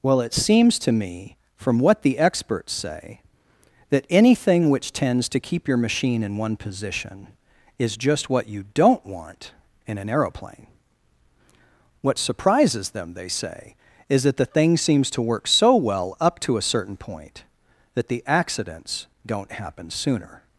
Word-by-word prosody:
"Well, 135 -1 +3
it 115 - -7
seems 230 +2 +5
to - - -1
me, 95 -5 -5 0.2
from 125 -3 0
what 215 - +4
the 140 -1 +1
experts 165 +3 -1
say, - - -9 0.7
that 140 -2 +1
anything 185 - +5
which 135 - -2
tends 125 -3 -1
to 135 - -1
keep 175 +6 -6
your 135 -3 +1
machine 120 0 -1
in 100 0 -6
one 110 0 -4
position 100 -1 -9 0.5
is 115 -3 -3
just 145 +5 -1
what 125 -3 -1
you 105 -2 -11
don't 240 - +4
want 95 -5 -15 0.3
in 110 -2 -8
an 100 +2 -9
aeroplane. 150 +6 -4 1.4
What - - -1
surprises - - +2
them, 85 0 -11
they 90 +1 -13
say, 80 - -7 0.3
is 135 -1 +2
that 140 -2 +1
the 130 - +2
thing 160 +4 +3
seems 145 -5 +2
to 125 - -3
work 115 -2 -3
so 240 +4 +7
well 95 - -2
up 170 +1 +1
to 135 -7 -1
a 110 - -3
certain 100 -4 -2
point - - -16 0.5
that - - -3
the - - -5
accidents - - -3 0.2
don't 100 -4 -7
happen - - -13
sooner. - - -5
125 Hz, 160 wpm, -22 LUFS, 105-155 Hz, 1.4 s, so